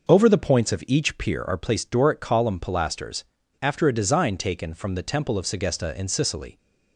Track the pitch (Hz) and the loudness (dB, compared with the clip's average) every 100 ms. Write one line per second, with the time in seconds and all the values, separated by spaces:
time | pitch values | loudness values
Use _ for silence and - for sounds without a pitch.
0 | - 180 226 196 - 127 110 98 - 143 | 6 6 8 4 4 2 4 -4 0 0
1 | 151 - - 69 - 90 - 104 - 120 | 0 -4 -4 -2 -4 -4 -2 -2 0 2
2 | 147 - - 113 117 90 - 90 78 - | 2 2 0 0 2 -2 -4 -2 -2 -4
3 | 57 - _ _ _ _ 135 - 156 113 | -10 -12 _ _ _ _ -6 2 2 2
4 | 98 151 151 95 101 87 82 80 101 90 | 0 2 2 -2 -4 -4 -8 -6 -6 -4
5 | - 147 143 101 85 98 90 - 85 64 | -4 -4 -2 -4 -4 -4 -4 -4 -6 -6
6 | 95 - - 78 67 _ _ _ _ | -4 -2 -2 -4 -12 _ _ _ _